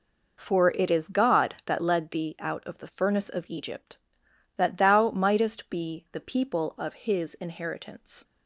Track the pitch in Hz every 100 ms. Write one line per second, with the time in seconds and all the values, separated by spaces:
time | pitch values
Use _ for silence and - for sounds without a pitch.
0 | _ _ _ _ - 190 180 - 180 165
1 | 160 - 247 175 131 - - 160 170 170
2 | 160 165 156 - 151 156 - - 156 -
3 | 190 202 - 180 - 165 - - _ -
4 | _ _ _ _ _ - 180 175 196 208
5 | 220 190 190 208 220 - - 175 165 165
6 | _ 160 - 254 262 170 156 - 165 -
7 | - 190 165 - 175 170 170 - - -
8 | - - - _